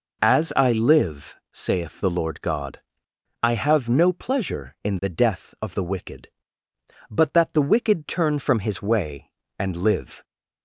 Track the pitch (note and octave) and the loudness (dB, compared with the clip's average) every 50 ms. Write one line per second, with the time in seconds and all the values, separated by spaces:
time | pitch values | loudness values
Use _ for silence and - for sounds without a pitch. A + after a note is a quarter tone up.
0 | _ _ _ _ - A2 B2 C#3+ E3 E3 - - C3+ B2+ A#2 A2 A2+ B2+ D#3 D#3 | _ _ _ _ 2 2 2 2 0 0 0 2 2 2 2 2 4 4 4 4
1 | G#2+ E2 D2+ C#2+ - - - _ _ _ _ - - - G2+ F2+ E2+ D#2 - - | 4 0 -4 -10 -16 -20 -20 _ _ _ _ -4 -2 0 0 -2 -2 -6 -6 -2
2 | - F#2+ F2 F2 D#2+ D#2+ D#2 - - F2 D#2 D2 C#2 C#2 - - _ _ _ _ | -2 0 0 0 -2 -2 -4 -4 -4 -4 -4 -2 -4 -8 -10 -14 _ _ _ _
3 | _ _ _ _ _ _ _ _ - A#2+ A#2+ G#2 - D3 D#3 D3 A#2+ A#2 A#2 C#3+ | _ _ _ _ _ _ _ _ -2 -2 -2 0 2 2 2 2 2 2 2 4
4 | E3+ F3+ F3+ _ - - C4 C#4 F3+ - F2+ D2 C2 C2 _ _ _ A2 G2+ F2 | 4 2 0 _ -4 -2 -2 -2 -2 -4 -6 -6 -6 -10 _ _ _ -4 -2 -2
5 | - F#2+ E2 - A#2+ A2+ F#2 - - - - _ - G2 - G#2 F2+ E2+ F#2+ F2+ | -4 -4 0 2 0 0 0 -4 -14 -20 -10 _ -8 -4 -4 -4 -2 -2 -4 -4
6 | _ - D2+ B1 - _ _ _ _ _ _ _ _ _ _ _ _ _ _ - | _ -10 -14 -14 -16 _ _ _ _ _ _ _ _ _ _ _ _ _ _ -20
7 | - _ G#2+ G#2 D#3+ C#3+ - E3+ E3 _ _ D#3 C#3 C#3 G3+ A#3+ _ - G#3 E3 | -20 _ -2 -2 -2 2 2 0 0 _ _ 0 2 2 2 0 _ 0 0 0
8 | D3 - - F#3 E3 D3+ D3+ C#3+ - - B2 A2 F#2+ A2 G2 - G#2 G2+ A2+ G#2+ | -2 -8 -2 -2 0 0 0 -2 0 0 0 0 0 -4 -4 -4 0 0 0 0
9 | E2 D2+ D2 C2+ - _ _ _ _ _ _ - G2+ F#2+ E2+ E2+ F#2 G#2+ G2+ D2+ | 0 -4 -8 -10 -14 _ _ _ _ _ _ -4 -4 -4 -2 0 2 2 0 0
10 | C2+ - - - _ _ _ _ _ _ _ _ | -4 -10 -18 -20 _ _ _ _ _ _ _ _